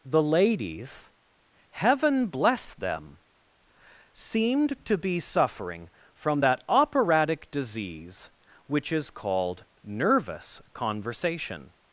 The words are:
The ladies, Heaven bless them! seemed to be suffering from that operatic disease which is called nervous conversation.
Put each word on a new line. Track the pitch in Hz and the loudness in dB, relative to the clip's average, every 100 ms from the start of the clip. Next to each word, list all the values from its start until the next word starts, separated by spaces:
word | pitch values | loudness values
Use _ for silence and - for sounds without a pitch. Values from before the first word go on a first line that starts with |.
The | 131 156 | 2 2
ladies, | 151 160 208 202 98 80 127 - - _ _ _ _ _ _ | 4 4 4 2 -4 -8 -12 -14 -18 _ _ _ _ _ _
Heaven | - 202 269 302 269 | 0 2 4 2 2
bless | 226 135 190 254 - | 0 2 2 2 -6
them! | - 92 80 76 73 _ _ _ _ _ _ - - _ | -6 -4 -4 -8 -20 _ _ _ _ _ _ -20 -20 _
seemed | - - 226 226 269 294 269 | -18 -4 0 2 2 0 -2
to | - 190 | -2 -2
be | 185 175 | 0 -4
suffering | - 180 135 - 90 85 85 _ - | 0 2 2 0 -8 -8 -14 _ -20
from | _ 151 147 | _ -2 4
that | 135 127 - | 4 2 2
operatic | 240 302 285 196 160 156 160 - | 2 4 2 4 4 4 -2 -4
disease | 147 123 110 95 80 85 92 - _ _ - - | -6 -4 -6 -6 -8 -14 -16 -18 _ _ -20 -2
which | 143 - | -2 0
is | 160 147 | -4 -4
called | - 104 95 90 90 - _ | -6 -2 0 0 -4 -14 _
nervous | 104 104 170 262 110 85 - - - | -10 -2 2 2 0 -12 -12 -18 -18
conversation. | - 113 107 104 117 175 165 - 85 65 _ _ | -6 -4 -4 -6 -4 -4 -4 -8 -10 -14 _ _